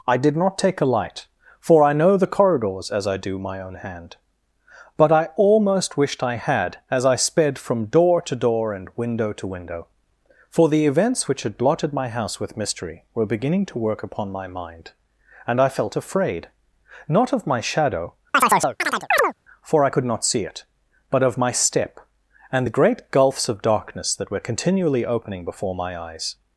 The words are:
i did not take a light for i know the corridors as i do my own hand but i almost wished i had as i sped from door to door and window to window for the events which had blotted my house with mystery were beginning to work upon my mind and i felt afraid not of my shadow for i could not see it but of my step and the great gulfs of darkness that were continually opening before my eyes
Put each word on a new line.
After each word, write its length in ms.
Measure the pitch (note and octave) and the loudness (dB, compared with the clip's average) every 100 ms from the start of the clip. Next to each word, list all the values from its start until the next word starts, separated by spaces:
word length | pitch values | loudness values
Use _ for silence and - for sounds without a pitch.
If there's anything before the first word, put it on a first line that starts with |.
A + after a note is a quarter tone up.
| - | 0
i 100 | B2 | 2
did 180 | D3 | 2
not 220 | D3+ F#3 - | 2 0 0
take 240 | F#3+ F3+ | -2 0
a 40 | |
light 420 | C#3+ A2+ F2+ - - _ _ _ | 0 0 -2 -12 -20 _ _ _
for 240 | - D#3+ | 4 6
i 100 | D3 | 6
know 240 | D3 F3 G3 | 4 4 4
the 100 | F#3 | 2
corridors 640 | - G3 D3+ G#2 F#2+ - | 4 4 4 0 -4 -4
as 160 | G#2+ | -2
i 120 | G2 G2 | -2 -2
do 200 | G2 F#2+ | -4 -6
my 240 | F#2+ F#2+ | -6 -10
own 140 | F#2 | -12
hand 420 | F#2 G2+ F2 E2+ - _ _ _ _ _ - - - | -12 -12 -12 -16 -20 _ _ _ _ _ -20 -20 2
but 140 | D3+ | 4
i 180 | D#3 E3 | 6 2
almost 640 | - G3+ G#3+ G3 F#3+ - - | 2 4 6 4 0 -2 0
wished 260 | C#3+ - | -2 0
i 120 | B2 | -4
had 420 | A#2 - B2 F2+ - _ | -4 -2 0 -2 -6 _
as 160 | C3 | 0
i 100 | C3 | 2
sped 440 | B2 - - D3+ C3 | 2 2 2 0 -2
from 260 | - A#2+ | -4 -4
door 360 | G#2+ D#3+ F3 E3+ | 2 4 4 2
to 120 | - | -2
door 380 | B2+ A#2+ A2+ A2 | -2 0 0 -2
and 160 | G2 F#2 | -6 -10
window 380 | - A#2+ A2+ G#2+ | -6 -4 -2 -4
to 140 | G#2 G2 | -4 -8
window 400 | F#2 E2+ E2+ - _ _ _ _ _ _ | -10 -10 -12 -12 _ _ _ _ _ _
for 200 | - D#3+ | 2 4
the 180 | D3+ D3+ | 4 2
events 420 | C#3 A3+ B3+ - | 2 0 -2 -4
which 140 | C3+ | -4
had 160 | A#2 - | -6 0
blotted 340 | B2+ E3 D#3+ | 0 0 -4
my 160 | C#3 B2+ | -4 -6
house 320 | A#2 G2+ - | -6 -6 -6
with 160 | G#2 - | -8 -6
mystery 480 | G#2 - E2+ D#2+ _ | -6 -6 -10 -12 _
were 120 | - G#2+ | -4 -2
beginning 400 | A2+ C3+ F#3 F#3+ | -2 0 -2 -2
to 120 | A#2+ | -2
work 240 | A2 G#2 | -2 -4
upon 300 | G2+ - G2+ | -8 -8 -6
my 160 | F#2+ F#2 | -8 -10
mind 440 | F#2 E2+ E2 - _ _ _ _ - - | -10 -12 -16 -20 _ _ _ _ -12 -2
and 140 | A#2+ | 2
i 80 | C3+ | 2
felt 300 | - A2 D3 | 2 -4 -4
afraid 500 | - F#3+ E3+ E2+ - _ _ _ _ - - | -4 -2 -2 -4 -10 _ _ _ _ -20 0
not 280 | E3 B3+ | 2 2
of 120 | B3 E3 | -2 0
my 140 | B2 | -2
shadow 540 | - - C#3+ E2+ E2+ _ _ C#4+ A#3+ F#3+ C#3+ - D#4+ A3+ - D#5+ G4+ - _ _ | 0 0 0 -2 -8 _ _ 2 4 4 2 -2 -4 -4 -2 0 0 -2 _ _
for 220 | - D#3 | 0 2
i 40 | C#3 | 4
could 180 | C#3+ | 2
not 200 | B2 A2 | -2 -2
see 200 | - A#2+ | -2 -2
it 200 | E2+ - - _ _ _ _ | -4 -10 -20 _ _ _ _
but 120 | C3+ | 2
of 160 | C3 A#2+ | 2 2
my 140 | B2 | -2
step 480 | A#2+ - C#3+ - - _ _ _ _ - | 0 0 0 -2 -8 _ _ _ _ -4
and 160 | C3 | -2
the 140 | B2+ C3 | 0 2
great 320 | B2+ B2+ _ | 2 2 _
gulfs 400 | C#3 C3+ - - | 2 2 2 -4
of 120 | G#2 | -2
darkness 520 | A2+ G#2 - F#2 - - | 0 0 -2 -10 -8 -6
that 140 | G2 | -6
were 100 | G2 | -6
continually 640 | - A2 F3 F#3+ E3+ C3 | -4 -4 0 0 0 0
opening 400 | A2+ A#2 - F#2+ | 0 -4 -4 -8
before 300 | F2 - G2 | -8 -6 -6
my 220 | F#2 F2+ F2 | -4 -6 -8
eyes 400 | E2 D#2+ - - _ | -12 -10 -12 -12 _